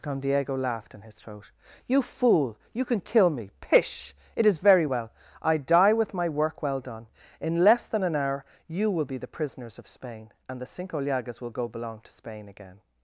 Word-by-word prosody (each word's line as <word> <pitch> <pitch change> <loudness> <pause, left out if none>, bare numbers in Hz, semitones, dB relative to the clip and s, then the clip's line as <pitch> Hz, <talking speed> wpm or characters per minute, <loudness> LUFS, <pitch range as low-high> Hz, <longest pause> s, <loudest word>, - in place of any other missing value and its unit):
Don 140 -2 -5
Diego 140 0 0
laughed 125 -4 -4
in 105 - -16
his 110 0 -15
throat. 105 -1 -15 0.4
"You 270 +2 +4
fool! 175 - +2 0.2
You 255 +3 -2
can 240 -5 -1
kill 205 -2 +5
me. 115 - -7
Pish! 70 0 +3 0.2
It 225 - +2
is 205 -5 +5
very 185 -1 +6
well. 120 -6 -3 0.3
I 160 0 +2
die 170 +8 +5
with 225 -2 0
my 175 -2 0
work 155 +1 -2
well 135 -2 -1
done. 115 -3 -11 0.3
In 170 +2 +1
less 225 +4 +6
than 215 -4 -1
an 170 -4 0
hour 140 -1 -2 0.2
you 200 +6 0
will 160 -6 -1
be 130 0 -6
the - - -10
prisoners 130 -7 -6
of - - -12
Spain, 110 -3 -7 0.2
and 130 -1 -8
the 125 - -7
Cinco 180 0 -4
Llagas 130 -4 -3
will 120 -1 -7
go 120 +1 -4
belong 115 -1 -8
to - - -13
Spain 105 -2 -9
again." 100 -1 -18
140 Hz, 210 wpm, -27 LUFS, 115-175 Hz, 0.4 s, very